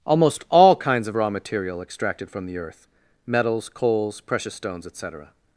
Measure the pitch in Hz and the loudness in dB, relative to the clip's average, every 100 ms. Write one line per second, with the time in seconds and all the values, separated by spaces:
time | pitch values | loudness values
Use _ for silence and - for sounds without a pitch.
0 | - 160 156 - - 165 190 170 - 123 | 2 4 4 2 2 8 8 6 0 -2
1 | 107 110 107 101 - 107 92 87 90 - | -2 -2 -2 -4 -4 -4 -4 -8 -12 -6
2 | 107 92 - 101 92 90 80 - _ _ | -6 -6 -10 -10 -8 -10 -10 -16 _ _
3 | _ _ - 120 117 113 - - 123 110 | _ _ -2 0 0 -4 -8 -4 0 0
4 | 107 - - 123 107 - 104 87 85 - | -2 -8 -6 -6 -6 -10 -10 -10 -14 -12
5 | 92 78 76 _ _ | -12 -12 -20 _ _